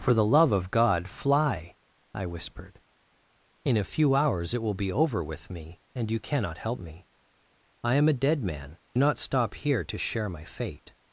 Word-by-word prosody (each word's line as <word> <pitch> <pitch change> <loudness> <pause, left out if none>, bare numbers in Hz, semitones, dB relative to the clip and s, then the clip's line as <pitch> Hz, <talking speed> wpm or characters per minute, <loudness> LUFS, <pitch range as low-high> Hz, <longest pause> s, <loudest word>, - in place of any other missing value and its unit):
"For 125 - +4
the 110 -1 +4
love 150 +6 +6
of 95 -2 0
God, 100 -7 +3
fly," 140 - 0 0.4
I 95 - -5
whispered. 85 -1 -8 0.8
"In 120 - +2
a 100 -2 -2
few 145 -3 +3
hours 135 - +1
it 120 -1 -1
will 110 -2 -1
be 100 -1 -2
over 130 - +1
with 80 +3 -9
me, 85 -1 -11
and 115 -4 -3
you 115 0 0
cannot 105 - -2
help 115 +6 -4
me. 85 0 -13 0.8
I 120 +1 +2
am 145 +3 +5
a 145 -5 +1
dead 140 +1 +2
man, 75 -3 -6 0.2
not 145 +3 +4
stop 120 -5 +1
here 140 - -1
to - - -6
share 105 -3 -1
my 80 -3 -9
fate." - - -8
110 Hz, 190 wpm, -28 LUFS, 90-135 Hz, 0.8 s, love